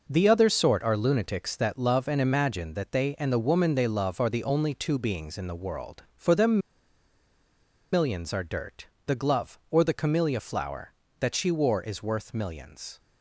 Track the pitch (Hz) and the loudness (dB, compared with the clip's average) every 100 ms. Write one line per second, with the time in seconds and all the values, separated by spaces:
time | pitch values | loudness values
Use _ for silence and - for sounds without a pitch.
0 | - 143 202 220 220 - 156 104 113 107 | 0 4 6 6 4 4 2 2 2 2
1 | 120 139 92 95 - - 110 113 123 127 | 2 0 0 -6 -6 -4 -4 0 0 2
2 | 131 143 131 139 143 98 82 80 98 131 | 0 0 2 2 0 -4 -6 -6 -4 -2
3 | 139 143 139 123 117 175 170 135 120 107 | -2 -2 0 0 2 2 4 2 0 0
4 | 95 90 117 117 127 147 151 135 - 139 | -2 0 -2 0 0 0 0 -2 -2 0
5 | 113 90 76 90 90 85 92 73 60 - | 0 -4 -6 -8 -6 -6 -6 -6 -8 -16
6 | - _ - 170 226 220 - _ _ _ | -20 _ 2 4 4 2 -2 _ _ _
7 | _ _ _ _ _ _ _ _ _ 180 | _ _ _ _ _ _ _ _ _ 0
8 | 147 90 82 101 85 87 98 - - _ | 0 -2 -4 -6 -4 -6 -8 -16 -20 _
9 | - 127 139 131 - - _ 160 160 - | -6 -2 0 0 -2 -16 _ 2 2 0
10 | 151 160 160 120 - 104 69 69 - _ | 0 0 0 -2 -4 -6 -4 -8 -12 _
11 | _ _ 123 - 185 165 139 101 110 98 | _ _ -4 -2 -2 2 2 2 -2 -6
12 | 107 110 - 110 98 80 64 69 - - | -4 -4 -4 -4 -4 -6 -14 -16 -16 -18
13 | _ _ | _ _